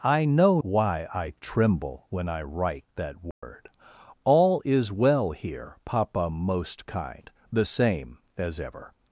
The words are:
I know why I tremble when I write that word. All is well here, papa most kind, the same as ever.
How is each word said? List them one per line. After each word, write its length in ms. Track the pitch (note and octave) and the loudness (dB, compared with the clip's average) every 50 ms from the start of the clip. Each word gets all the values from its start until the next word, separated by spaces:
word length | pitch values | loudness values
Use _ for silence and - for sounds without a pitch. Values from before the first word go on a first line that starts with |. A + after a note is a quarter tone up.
| - | 2
I 220 | B2 D3 D#3 D#3 | 2 2 4 2
know 360 | D3+ C#3+ D#3 F3+ G3+ F#3 E3 - | 4 4 6 6 6 6 4 0
why 440 | F#2 F#2+ G#2+ A2+ G2+ F2 D#2+ E2 - - | 2 2 2 2 2 0 -2 -4 -6 -6
I 200 | F#2 E2+ D#2 - _ | -6 -6 -6 -8 _
tremble 640 | - - - A#2 A2+ A2 F#2+ D2+ D2 C#2 C2 - _ _ | -16 -2 2 4 4 4 4 2 0 -6 -10 -12 _ _
when 200 | G2 F2+ F2 F2 | -6 -4 -4 -4
I 140 | E2 D#2+ D2+ | -4 -6 -6
write 420 | C#2+ D2 F2 F2+ F2+ D2+ C#2 _ _ _ | -8 -4 -2 -2 -2 -2 -6 _ _ _
that 260 | - E2+ D2 C#2+ E2+ E2+ | -8 -8 -8 -8 -10 -12
word. 460 | F2 - _ - A#1 - - _ - _ _ - - - - - - - _ _ | -12 -12 _ -16 -18 -18 -20 _ -20 _ _ -20 -20 -20 -20 -20 -20 -20 _ _
All 380 | C3 C#3 D#3+ F3+ F#3+ F#3 - - | 4 6 6 6 4 2 0 0
is 280 | D3 C3+ C3+ A#2+ G2+ | 2 2 2 2 0
well 400 | G2 G2 A#2+ C3+ D3 C#3 A2 E2+ | 0 2 4 4 4 4 0 -2
here, 460 | D2+ - - F2 D2 B1 A#1+ - - _ _ | -4 -6 -8 -8 -8 -8 -12 -16 -18 _ _
papa 440 | - - A#2 G#2+ _ - G2 F2 E2 | -4 -2 -2 -2 _ -2 -2 -2 -2
most 560 | D#2+ D#2+ F2 F#2+ F#2 F2+ F2 - - - - | -2 -4 -2 -2 -2 -2 -4 -6 -12 -18 -16
kind, 440 | - - F#2 D2+ C2 A1+ - _ - _ _ _ _ | -10 -8 -8 -8 -8 -12 -16 _ -20 _ _ _ _
the 140 | A#2 A2+ G#2+ | -2 0 0
same 540 | - - - B2 A2+ F#2+ D2+ C2+ - A#1+ _ _ _ _ | 0 0 0 0 2 0 -2 -6 -12 -18 _ _ _ _
as 220 | - F2+ E2+ D#2+ E2 | -6 -6 -6 -6 -8
ever. 340 | D2+ B1+ - - - - _ _ _ _ | -10 -10 -12 -16 -20 -20 _ _ _ _